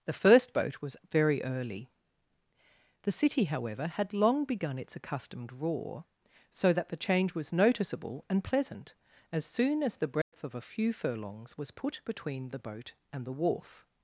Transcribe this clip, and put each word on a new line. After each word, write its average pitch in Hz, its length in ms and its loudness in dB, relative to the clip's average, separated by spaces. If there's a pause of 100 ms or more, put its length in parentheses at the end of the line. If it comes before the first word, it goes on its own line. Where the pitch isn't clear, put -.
The 156 80 -4
first - 380 8
boat 123 300 0
was 139 160 -8 (140)
very 151 320 4
early. 127 440 -6 (1160)
The 202 80 2
city, 277 340 2
however, 123 400 -2
had 190 280 -2
long 233 320 4
begun 156 340 -4
its - 160 -10
accustomed 123 560 -8
roar, 127 540 -4 (440)
so - 240 4
that 170 160 0
the 160 80 -6
change 185 380 2
was 156 180 -4
noticeable 165 760 2
and 190 140 2
pleasant - 520 -4 (360)
as 160 140 -2
soon 294 360 0
as 277 160 -2
the 147 120 -2
breadth - 340 -4
of 135 120 -10
a 123 60 -6
few 220 300 -2
furlongs 110 680 -6
was 147 140 -6
put - 340 -8
between 135 440 -6
the 127 100 -8
boat 110 360 -10 (180)
and 131 140 -6
the 131 80 -6
wharf. 160 520 -2 (180)